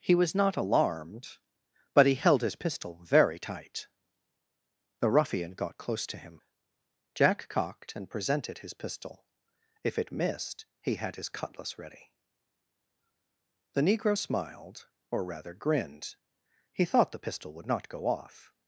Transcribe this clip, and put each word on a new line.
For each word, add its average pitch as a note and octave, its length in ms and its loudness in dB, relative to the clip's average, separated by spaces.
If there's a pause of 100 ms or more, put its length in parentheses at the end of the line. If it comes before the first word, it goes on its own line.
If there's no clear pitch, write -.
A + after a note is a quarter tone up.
He F3+ 120 6
was F3 180 2
not G3 240 2
alarmed, G2+ 800 0 (560)
but C3+ 140 10
he C#3 80 4
held C#3 260 6
his A2 140 -2
pistol F2 480 -6
very F#2 340 4
tight. - 480 -10 (1120)
The A2+ 120 2
ruffian G#2+ 400 0
got F2+ 260 -6
close - 300 -6
to - 100 -10
him; E2 240 -16 (720)
Jack D3+ 360 2
cocked - 460 -4
and G2 140 -10
presented A#2 560 -4
his F2+ 80 -12
pistol: - 540 -12 (560)
if - 160 0
it - 120 -4
missed - 540 -4 (160)
he A#2 140 0
had F#2+ 220 -6
his - 120 -10
cutlass - 480 -10
ready. - 360 -16 (1600)
The C#3 80 2
negro G#3 360 2
smiled E2 720 -6 (240)
or G2+ 140 -2
rather F2 280 -10
grinned. F2 600 -2 (560)
He F3+ 140 2
thought A3+ 260 4
the - 160 -10
pistol D#2 260 -8
would E2 140 -12
not A#2 220 -2
go E2 180 -4
off. - 460 -6 (140)